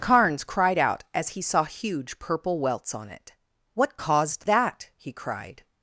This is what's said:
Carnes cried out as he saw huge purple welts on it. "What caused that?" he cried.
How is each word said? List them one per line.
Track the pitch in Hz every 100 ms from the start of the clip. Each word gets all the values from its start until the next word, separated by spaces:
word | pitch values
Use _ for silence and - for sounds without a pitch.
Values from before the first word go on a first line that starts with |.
Carnes | - 247 196 143
cried | - - 185 180
out | 131 - -
as | 170 160
he | 190
saw | 170 170
huge | 156 - 220 160 127 -
purple | - 165 185 170
welts | 135 117 -
on | 110 107
it. | - - _ _ _ _
"What | 214 285 -
caused | - 151 156 -
that?" | - 214 233 - -
he | _ 143
cried. | - 131 104 95 - _ _